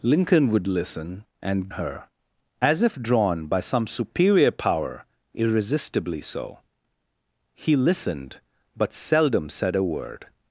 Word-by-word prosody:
Lincoln 155 - +4
would 110 -4 0
listen, 90 +1 -3 0.2
and 95 -1 -3
her - - -8 0.5
as 155 +9 +3
if 215 - +1
drawn 105 -9 +1
by 95 +4 0
some 120 +1 -1
superior 180 - +3
power - - -3 0.3
irresistibly 110 - -1
so. - - -6 1.0
He 150 -2 +1
listened, 85 - 0 0.4
but - - -2
seldom 150 - +3
said 95 +5 -1
a 95 - +2
word." 85 -4 -6
110 Hz, 120 wpm, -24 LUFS, 90-150 Hz, 1.0 s, Lincoln